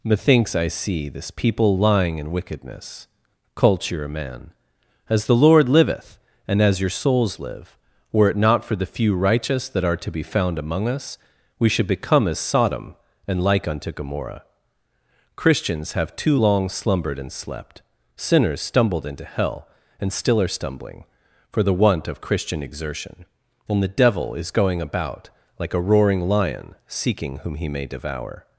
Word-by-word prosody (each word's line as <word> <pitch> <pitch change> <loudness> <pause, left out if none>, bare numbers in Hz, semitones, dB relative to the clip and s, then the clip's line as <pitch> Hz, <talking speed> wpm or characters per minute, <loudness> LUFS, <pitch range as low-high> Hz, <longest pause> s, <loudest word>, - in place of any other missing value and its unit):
methinks 115 0 +3
I 85 -1 +1
see 80 -3 -4
this - - -10
people 110 -4 +2
lying 95 -5 +3
in 75 +1 -8
wickedness; 90 0 -9 0.5
culture 85 -5 +2
a 75 - -7
man 70 -5 -9 0.6
as 110 -1 +2
the 120 - +5
Lord 155 +2 +8
liveth, 160 +5 +3 0.3
and 100 +1 +2
as 100 -3 +4
your 95 -1 0
souls 120 0 +1
live, - - -12 0.4
were 105 -2 +6
it 105 - -3
not 110 +3 +4
for 110 - -3
the 95 - -2
few 105 +2 0
righteous 115 +7 +1
that 100 -8 -3
are 85 -1 +1
to 90 - -8
be 80 -2 -6
found 90 -1 -1
among 80 +8 -3
us, 130 +3 -5 0.4
we 115 - +4
should 110 - +2
become - - +2
as - - -3
Sodom, - - 0 0.3
and 90 -2 -1
like 100 -1 +2
unto 75 -2 -5
Gomorrah. 70 0 -8 0.9
Christians 80 -2 +1
have - - -3
too 150 -2 +2
long 100 -5 +3
slumbered 85 - -2
and 65 -1 -10
slept. - - -11 0.3
Sinners - - +2
stumbled 105 - +1
into 70 -1 -9
hell, - - -4 0.3
and 95 0 -3
still 115 -3 +2
are 95 - +2
stumbling, 65 -5 -8 0.5
for 105 - +1
the 95 -1 +2
want 95 -3 +3
of - - -8
Christian 75 - -3
exertion; 75 +2 -9 0.4
and 105 -2 +1
the 95 - +1
devil 110 +1 +2
is 85 +1 -6
going 95 -5 +1
about 80 -3 -6 0.3
like - - -6
a 90 - +1
roaring 100 -2 +3
lion 100 -2 -1
seeking 70 -1 -4
whom 80 -4 -8
he 80 0 -5
may 70 -2 -6
devour. - - -9
95 Hz, 165 wpm, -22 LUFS, 80-110 Hz, 0.9 s, Lord